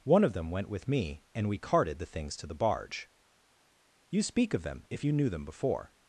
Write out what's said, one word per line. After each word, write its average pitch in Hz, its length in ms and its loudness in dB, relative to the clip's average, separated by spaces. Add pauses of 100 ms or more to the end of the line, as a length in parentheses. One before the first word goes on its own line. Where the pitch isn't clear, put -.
One 180 200 8
of 135 100 2
them 82 180 -4
went 95 180 -4
with 101 180 -6
me 92 360 0 (120)
and 104 140 0
we 101 100 0
carted 85 420 2
the 85 60 -6
things 76 320 -8
to - 100 -14
the 80 80 -10
barge." 76 540 -2 (1000)
"You 208 120 0
speak 240 300 0
of 87 100 -2
them 69 260 -8
if - 160 -6
you 147 100 2
knew 143 160 2
them 78 160 -4
before." - 500 -4 (140)